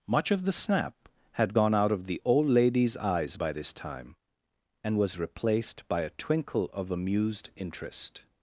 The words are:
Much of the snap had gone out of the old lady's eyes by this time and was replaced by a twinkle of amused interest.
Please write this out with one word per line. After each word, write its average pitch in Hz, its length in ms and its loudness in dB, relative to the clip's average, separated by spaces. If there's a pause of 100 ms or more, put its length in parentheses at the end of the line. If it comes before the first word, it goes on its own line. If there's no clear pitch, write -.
Much 139 240 2
of 190 140 0
the 190 60 2
snap - 420 0 (400)
had 107 200 0
gone 107 240 4
out 104 160 4
of 92 160 -2
the 92 180 -2
old 139 220 4
lady's 123 500 4
eyes 87 400 -2
by 80 180 -4
this 73 220 -4
time 64 440 -10 (680)
and 107 140 0
was 101 200 2
replaced 110 720 -2
by 85 140 0
a 78 80 -4
twinkle 147 640 -2
of 95 180 -6
amused 101 640 -2
interest. - 720 -10 (160)